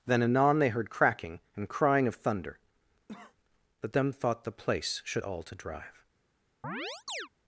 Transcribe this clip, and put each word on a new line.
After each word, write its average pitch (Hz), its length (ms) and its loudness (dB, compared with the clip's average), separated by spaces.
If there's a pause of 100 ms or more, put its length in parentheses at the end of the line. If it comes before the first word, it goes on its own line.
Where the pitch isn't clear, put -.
Then 123 180 4
anon 135 360 4
they 143 100 4
heard 110 200 -4
cracking 110 500 0 (160)
and 104 140 -6
crying 139 380 4
of 110 80 -2
thunder, 92 440 -4 (1200)
but 110 120 -8
them 139 180 2
thought 117 320 -2
the 107 80 -6
place - 520 -4
should - 200 -4
all 90 220 -8
to - 120 -14
drive. - 480 -12 (1400)